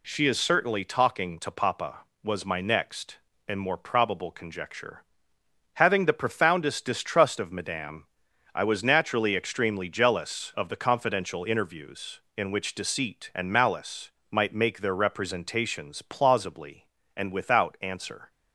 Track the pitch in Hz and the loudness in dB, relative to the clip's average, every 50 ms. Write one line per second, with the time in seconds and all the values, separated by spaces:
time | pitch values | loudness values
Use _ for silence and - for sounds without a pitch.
0 | _ - - - 147 139 113 - - - 175 175 - 120 110 101 92 - - 127 | _ -8 -2 2 2 2 2 2 2 2 2 2 2 -2 -4 -4 -4 -4 2 4
1 | 127 123 - - 95 87 85 80 - - - - 104 95 87 - 82 71 - - | 4 4 2 -2 -6 -6 -6 -8 -10 -12 -2 0 0 0 2 0 -6 -8 -8 -14
2 | - _ _ _ - 107 107 95 95 98 92 90 92 107 117 95 80 _ - - | -20 _ _ _ -4 -4 -2 -2 -2 -4 -2 -2 0 0 0 0 0 _ -10 -14
3 | - - - _ _ _ _ _ _ - 104 98 95 92 90 - _ - - 123 | -14 -14 -18 _ _ _ _ _ _ -6 -6 -4 -2 -4 -4 -6 _ 0 4 4
4 | 117 107 98 85 92 85 _ - 87 82 78 87 76 - - - - - - - | 4 4 0 -6 -8 -10 _ -12 -14 -12 -10 -10 -10 -10 -12 -14 -14 -14 -16 -18
5 | _ _ _ _ _ _ _ _ _ _ _ _ _ _ _ - 160 180 196 196 | _ _ _ _ _ _ _ _ _ _ _ _ _ _ _ 4 6 6 6 4
6 | 185 156 143 - 135 120 - - 165 160 175 185 156 147 127 - - - 117 - | 2 2 0 0 -4 -6 0 2 4 4 4 4 0 -2 -4 -2 -4 -4 -4 -4
7 | - - - 170 156 - - - 107 85 90 90 80 82 85 80 76 73 76 80 | -6 2 6 6 6 6 4 -6 -6 -6 -6 -8 -6 -6 -6 -6 -8 -10 -12 -14
8 | - _ _ _ _ _ _ _ _ _ _ - 101 107 110 95 117 123 143 160 | -16 _ _ _ _ _ _ _ _ _ _ 0 2 2 2 2 4 4 4 4
9 | 156 - - 117 110 107 98 90 - - - - 120 110 104 95 92 90 80 104 | 4 2 0 2 2 2 0 0 -2 -4 -2 0 0 0 0 -2 -6 -6 2 4
10 | 120 123 113 87 76 - - - - - - 110 98 85 98 - - 127 120 117 | 6 6 6 2 -2 -6 -10 -10 -10 -8 -4 -4 -4 -4 -4 -2 2 2 2 2
11 | - 113 104 98 90 - - 87 90 110 113 113 101 85 85 78 71 - 67 - | 2 -2 -2 -2 -2 -4 -6 -6 -2 0 0 0 0 -2 -6 -14 -14 -16 -16 -14
12 | - - - - _ _ _ - 101 95 98 101 - - - - 98 - - - | -14 -14 -16 -18 _ _ _ -6 -4 -2 -2 -2 -4 -4 -6 -6 -4 -4 -2 -2
13 | 135 104 87 _ - - _ 92 90 92 101 120 123 113 90 76 - - - - | -4 -4 -6 _ -18 -10 _ -6 -4 2 4 4 4 4 2 -2 -6 -12 -14 -14
14 | - - _ _ _ _ - 107 104 101 - 107 113 117 104 - 101 98 92 92 | -14 -16 _ _ _ _ 0 0 0 0 2 0 0 0 0 -2 -2 -2 0 2
15 | 104 101 - - 98 87 95 87 87 - - 113 117 110 - - 76 71 73 - | 0 0 0 -2 -6 -4 -6 -8 -8 -4 -4 -4 -2 -2 -6 -8 -10 -12 -14 -16
16 | - _ - - 143 131 127 117 98 92 76 - 76 73 71 - _ _ _ _ | -16 _ -4 2 4 6 6 4 2 -6 -10 -12 -14 -14 -16 -20 _ _ _ _
17 | _ _ _ 98 98 95 92 95 - - 123 113 92 82 - _ - 95 95 92 | _ _ _ -6 -6 -4 -4 -4 2 4 4 4 4 2 -4 _ -6 -6 -6 -6
18 | - - - 95 - _ _ _ _ _ | -8 -12 -12 -14 -18 _ _ _ _ _